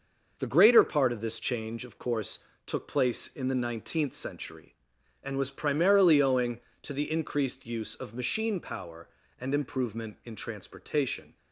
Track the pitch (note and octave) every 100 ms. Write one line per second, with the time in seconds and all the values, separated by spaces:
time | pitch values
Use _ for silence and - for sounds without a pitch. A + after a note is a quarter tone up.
0 | _ _ _ _ B2 C3 G#3+ A#3 F3+ D3
1 | C3 A#2 A2+ - - A#2 A2 A2+ B2 -
2 | B2 A2+ G2+ - _ _ - C#3+ - D3
3 | B2+ A2 - D#3 C3 B2+ A#2+ A2+ - D#3+
4 | C#3+ - G#2+ F2+ - D#2+ - _ _ _
5 | _ _ C#3 C3+ C3 - D3 C#3+ F3+ G3+
6 | F#3 D3 C#3 B2+ B2 A2+ _ _ - C#3
7 | D3 D#3+ D#3 D3+ C3+ - A#2 A#2 A2 -
8 | B2 A#2 A#2+ - A3+ G3+ - A2 F2 D#2+
9 | - _ _ _ C3 C#3+ C#3 C3 A#2+ A2
10 | A2 - - G#2+ - G#2+ - F#2 - D3+
11 | C3 - D2+ _ _